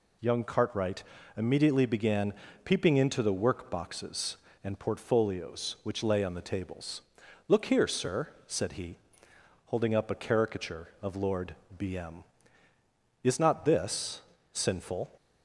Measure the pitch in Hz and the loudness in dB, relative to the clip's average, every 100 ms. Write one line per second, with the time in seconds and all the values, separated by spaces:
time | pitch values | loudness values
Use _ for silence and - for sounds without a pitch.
0 | _ _ 117 120 110 - 123 101 92 98 | _ _ 0 0 2 2 2 2 -2 -4
1 | - - - - 113 143 151 135 123 110 | -14 -20 -14 -4 2 4 4 4 2 2
2 | 110 104 101 - - - - 190 180 139 | 2 2 -2 -6 -18 -18 0 2 4 4
3 | 135 131 107 92 117 123 - 90 82 - | 4 2 0 2 2 0 -6 -8 -6 -10
4 | 87 - - - _ _ 98 98 - 104 | -10 -8 -8 -10 _ _ -10 -6 -4 -6
5 | - 120 107 92 82 - - - 110 - | 2 4 4 -2 -8 -8 -10 -8 -8 -4
6 | 113 104 95 87 - 98 90 - - - | 0 2 0 -4 -6 -6 -6 -12 -12 -14
7 | _ - - - - 208 - 262 139 - | _ -20 -20 -20 0 0 4 2 2 0
8 | 92 98 156 - - - 92 - 85 - | -4 -4 -6 -12 -10 -4 -4 -4 -10 -12
9 | _ _ - - - _ _ 120 113 110 | _ _ -20 -20 -20 _ _ 0 2 2
10 | - 98 - 110 110 98 - 82 82 _ | 0 -8 2 2 2 -2 -8 -10 -14 _
11 | 101 95 98 92 87 - _ 92 101 92 | -8 -2 -2 -2 -4 -12 _ -8 -6 -6
12 | 82 85 - _ _ _ _ _ _ _ | -10 -14 -20 _ _ _ _ _ _ _
13 | _ _ 123 127 160 - - 160 85 - | _ _ 0 4 2 4 2 2 0 -6
14 | - - _ _ _ - - 92 - 92 | -6 -12 _ _ _ -2 -2 -2 -4 -6
15 | 135 - _ _ | -6 -12 _ _